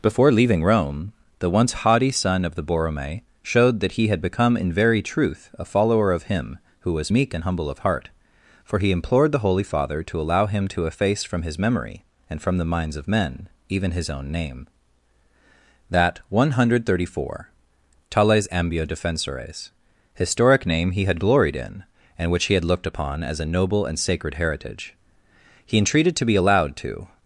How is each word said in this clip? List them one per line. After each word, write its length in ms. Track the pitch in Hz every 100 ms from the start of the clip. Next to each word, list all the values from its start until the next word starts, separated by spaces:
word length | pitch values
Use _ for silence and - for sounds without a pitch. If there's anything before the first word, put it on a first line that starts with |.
Before 300 | 110 - 139
leaving 320 | 113 123 90
Rome, 500 | 85 110 71 71 95 _ _ _
the 100 | 90
once 240 | 98 120
haughty 380 | - 110 117 131
son 320 | - 95 92
of 120 | 90
the 80 | 85
Borromei 580 | 78 82 80 73 69 82 _ _
showed 380 | - 120 123 110
that 120 | 95
he 140 | - 110
had 140 | 92
become 360 | 90 - 120 120
in 160 | 90
very 300 | 82 113 110
truth 480 | - - 113 - - -
a 60 |
follower 460 | 85 98 110 113 101
of 120 | 85
Him 340 | - 95 57 - _ _
who 140 | 92
was 180 | 80 76
meek 260 | 113 139
and 80 | 82
humble 280 | 87 90 73
of 100 | 67
heart, 320 | 98 69 - _ _ _ _ _
for 140 | _ 101
he 140 | 98
implored 400 | 90 - 127 151
the 80 | 147
Holy 240 | 107 92
Father 400 | 101 76 73 76
to 180 | 82 82
allow 240 | 78 87
him 220 | 104 104 98
to 180 | -
efface 380 | 80 - 101 101
from 180 | - 90
his 140 | 85 76
memory, 460 | 107 113 57 - _ _ _
and 120 | 78
from 160 | - 92
the 80 |
minds 320 | 82 85 80 73
of 100 | 73
men, 400 | 107 82 65 92 _ _
even 240 | 95 92
his 160 | 87 82
own 220 | 71 69
name 360 | 85 78 62 - _ _ _ _ _ _ _ _ _ _ _ _
that 300 | 87 87 - -
one 240 | 101 147
hundred 340 | 127 120 120
thirty 380 | 113 90 90 -
four" 240 | 67 - - _ _ _ _ _ _
Tales 360 | - 107 110 101
Ambio 360 | 87 85 80
Defensores 840 | 78 80 87 80 - 65 62 - - _ _ _ _
historic 540 | - 90 - 123 135 -
name 240 | 82 87
he 140 | 95
had 140 | 95 82
gloried 360 | 98 135 80
in, 300 | 71 53 98 - _ _ -
and 120 | 85
which 140 | 87
he 80 | -
had 120 | 95
looked 200 | 85 90
upon 380 | - - 71 76
as 160 | 69 80
a 80 | 78
noble 400 | 90 92 104 71
and 120 | 78
sacred 360 | - 87 76
heritage. 600 | 76 82 73 - 52 - _ _ _ _ _ _ _
He 140 | _ 110
entreated 360 | 98 151 165
to 120 | 165 117
be 80 |
allowed 420 | 101 92 98 76 67
to 300 | 64 50 - _